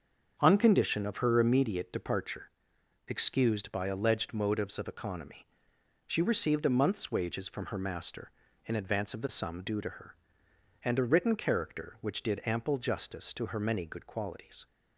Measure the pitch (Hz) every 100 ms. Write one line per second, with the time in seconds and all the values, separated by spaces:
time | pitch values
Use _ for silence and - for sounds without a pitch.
0 | _ _ _ _ 147 202 226 160 104 107
1 | 101 - 123 117 117 127 123 90 - 110
2 | - 104 - - - _ _ _ _ _
3 | - 117 - - 123 107 - 95 95 98
4 | 113 113 - 110 104 104 101 - 101 -
5 | 107 87 76 - - _ _ _ _ _
6 | _ - 180 220 156 151 147 127 139 208
7 | - 104 87 - 95 - 92 101 95 87
8 | - - - _ _ _ - 113 95 101
9 | 101 113 127 - 87 85 101 107 90 -
10 | - - _ _ _ _ _ _ 127 120
11 | 120 165 226 220 - 101 80 - - -
12 | 107 - 113 101 - 113 131 139 123 104
13 | - 82 - - 113 110 107 107 82 87
14 | - 113 101 82 - - - _ _